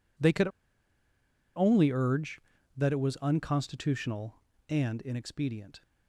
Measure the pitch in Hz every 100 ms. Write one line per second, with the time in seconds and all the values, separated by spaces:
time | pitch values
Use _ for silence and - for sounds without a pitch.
0 | _ _ 156 156 190 _ _ _ _ _
1 | _ _ _ _ _ - 196 233 147 127
2 | 127 139 156 - _ _ _ 131 139 143
3 | 135 131 143 156 - 143 - 127 151 131
4 | - 107 110 - _ _ - 151 123 113
5 | 131 123 - - 139 110 101 - _ _